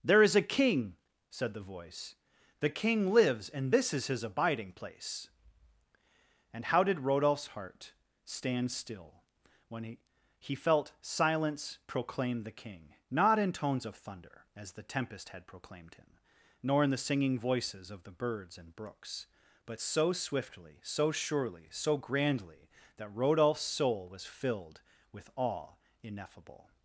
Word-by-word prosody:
"There 210 +5 +9
is 205 -1 +6
a 205 - +9
king!" 130 - +2 0.3
said - - -4
the 105 -3 -11
voice. 90 -4 -12 0.4
"The 150 0 +1
king 215 +2 +2
lives, 130 - +6
and 135 -2 -4
this 250 - +4
is 135 -5 -1
his 125 -4 -2
abiding 105 -2 0
place!" - - -9 1.2
And 115 +1 -9
how 175 +3 +6
did 195 -7 +1
Rodolph's 145 +2 +2
heart 95 -3 -13 0.3
stand 125 -1 -3
still 105 - -9 0.5
when 115 0 -9
he 115 +1 -12 0.4
he 140 - -5
felt 150 +1 +2
Silence 155 -2 0
proclaim 125 -2 -3
the 110 - -11
king, 85 -9 -16 0.2
not 215 +11 +6
in 195 -3 +2
tones 140 -7 -2
of 110 -3 -10
thunder, 95 -5 -17
as 100 -3 -13
the - - -15
tempest - - -6
had - - -16
proclaimed 85 -2 -18
him, - - -29 0.5
nor 140 +3 +4
in 140 - +2
the 135 0 -2
singing 140 -2 +2
voices 115 -6 -2
of 100 -4 -15
the 100 - -16
birds 100 -3 -6
and 85 -2 -21
brooks, 105 -2 -10 0.4
but 115 -1 -10
so 160 +3 +2
swiftly, 120 - -5
so 150 +1 +1
surely, 120 - -3
so 150 -1 0
grandly, 135 - -2 0.3
that 105 -1 -10
Rodolph's 150 +7 +3
soul 110 -11 -1
was 95 -1 -12
filled 100 - -6 0.3
with - - -17
awe - - -3 0.3
ineffable. 100 -4 -15
125 Hz, 150 wpm, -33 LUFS, 100-150 Hz, 1.2 s, There